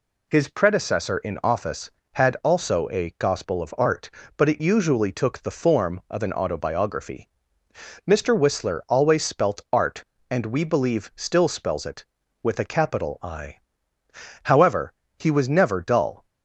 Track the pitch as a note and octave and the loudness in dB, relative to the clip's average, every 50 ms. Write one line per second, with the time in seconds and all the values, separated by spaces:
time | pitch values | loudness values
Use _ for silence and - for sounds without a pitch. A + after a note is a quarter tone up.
0 | _ _ _ _ _ _ - D3+ C#3 - _ - - G#3 G#3 F#3 - - F#2+ F2 | _ _ _ _ _ _ 2 2 2 0 _ 2 4 4 4 2 0 0 -2 -2
1 | - - G2 - - G#2 G2 - - G#2+ A#2+ - - D#2+ D2 - - - _ _ | 0 -2 -4 -4 -4 -6 -8 -2 0 0 0 0 -2 -8 -8 -8 -12 -16 _ _
2 | _ _ _ - C3 C3 B2 - - D3 F3 F3 - - G2+ F2 D2+ - - F#2+ | _ _ _ 2 2 2 2 0 0 0 0 2 2 0 0 0 0 -2 -4 -4
3 | F2 E2+ _ _ - G2 F#2 F#2 - - F#2 F2+ E2 - - - B2+ B2+ - - | -4 -6 _ _ -2 -2 -2 -2 -4 -6 -4 -4 -4 -6 -2 0 0 0 0 -2
4 | - - _ - - - _ - D3+ D3 D#3 D#3 D#3 E3+ G#3+ A#3 F3 E3 C3+ A2+ | -8 -20 _ -20 -20 -20 _ 2 2 2 2 0 0 0 2 2 2 2 2 2
5 | G#2+ G2 - - C#3+ B2 - - - - - - - G3+ D#3 B2 F#2+ E2+ F2+ - | 2 -2 0 -2 -2 -2 -2 -4 -10 -10 -10 0 2 2 2 2 0 -2 -6 -8
6 | _ _ - G#2+ A2 F#2+ E2 - F#2+ F2+ E2+ D2+ D#2 D#2+ D#2+ F2 G#2 G#2 - C#2 | _ _ -8 -6 -4 -4 -4 -4 -4 -4 -4 -4 -4 -4 -2 -2 -2 -2 -4 -8
7 | - - C#2 - - _ _ _ _ _ _ _ _ _ _ - - - - - | -8 -10 -14 -14 -16 _ _ _ _ _ _ _ _ _ _ -20 -20 -20 -20 -10
8 | _ - G3 G#3+ - - A#3+ F#3 C#3 C#3+ - - - G#2 E2+ - - - A#2+ C3 | _ 2 2 2 4 0 2 4 2 2 0 0 -4 -4 -4 -4 -2 0 2 2
9 | D3 D#3 D#3 D#3 - - - - A2 G2+ G#2 - _ _ - A#2 F2 - - - | 4 4 2 2 0 -6 -4 -2 -2 -2 -2 -6 _ _ 0 2 2 0 -4 -8
10 | - _ _ _ _ _ B2 B2+ A2 A2 A2+ C#3+ E3+ D#3 E3+ D3 B2+ B2+ A#2 G#2+ | -20 _ _ _ _ _ -4 -4 -2 -2 -2 -2 0 0 0 0 2 2 0 -2
11 | F#2+ - _ - - - - F3 F3+ D3+ - - - F2+ D#2 D2+ - D#2 - - | -4 -6 _ -12 -8 0 2 2 2 2 0 -4 -4 -4 -4 -4 -6 -10 -10 -12
12 | - _ _ _ _ _ _ _ - A#2 A2 - G#2+ - - E3 D#3 - - G#2+ | -18 _ _ _ _ _ _ _ -4 -2 -2 -2 -4 -2 0 0 0 0 0 -4
13 | F2 D2 C#2+ - - F2 D#2+ D2+ D2 D2 - _ _ _ _ _ _ _ _ _ | -4 -6 -8 -8 -10 -10 -10 -10 -12 -14 -16 _ _ _ _ _ _ _ _ _
14 | _ _ _ - - - - - _ - C#3 C#3 F3+ F3 A2+ E2+ C#2 - _ _ | _ _ _ -20 -20 -20 -20 -10 _ 4 6 6 6 4 4 -2 -6 -6 _ _
15 | _ _ _ _ - D#3+ D3 C#3+ C3 B2 D3 F3 F#3+ B2+ G2 F#2 F2 - A#2+ A2+ | _ _ _ _ -2 2 2 2 0 2 2 2 2 2 0 -4 0 2 2 2
16 | D2 G#1+ G#1 - _ _ _ _ | 2 0 -6 -12 _ _ _ _